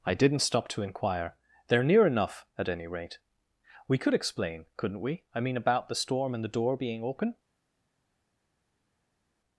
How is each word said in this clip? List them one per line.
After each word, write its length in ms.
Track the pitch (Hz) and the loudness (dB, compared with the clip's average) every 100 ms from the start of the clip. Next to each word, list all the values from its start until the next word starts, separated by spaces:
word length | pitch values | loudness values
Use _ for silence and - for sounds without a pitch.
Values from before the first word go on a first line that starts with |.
"I 120 | - | -2
didn't 240 | 92 139 143 | 4 4 4
stop 280 | - 120 - | 0 0 -2
to 120 | - | -6
inquire. 560 | 101 - 101 90 85 _ _ _ _ | -6 -2 -2 -2 -4 _ _ _ _
They're 160 | 120 | 2
near 240 | 135 208 190 | 6 6 6
enough, 400 | 117 92 - - - | 4 0 -2 -16 -6
at 100 | 92 | -4
any 200 | 85 82 | -4 -6
rate." 320 | 87 87 - _ _ _ _ _ - - | -8 -8 -14 _ _ _ _ _ -20 0
"We 120 | 135 | 2
could 160 | 294 | 4
explain, 500 | 254 - - 90 82 80 | 2 -2 -4 -6 -6 -14
couldn't 260 | - 107 101 | -6 -6 -4
we 240 | 117 170 _ | -6 -6 _
I 60 | 120 | -4
mean 160 | 127 127 | -2 0
about 320 | 117 123 - | 2 0 -2
the 60 | |
storm 380 | 120 - 131 135 | -6 -2 -2 0
and 100 | 120 | -2
the 120 | 110 | -2
door 200 | 120 117 | 0 0
being 300 | 131 123 113 | 0 -4 -4
open?" 300 | 117 135 226 - _ _ _ _ _ _ _ _ _ _ _ _ _ _ _ _ _ _ _ _ _ | -6 -4 -6 -6 _ _ _ _ _ _ _ _ _ _ _ _ _ _ _ _ _ _ _ _ _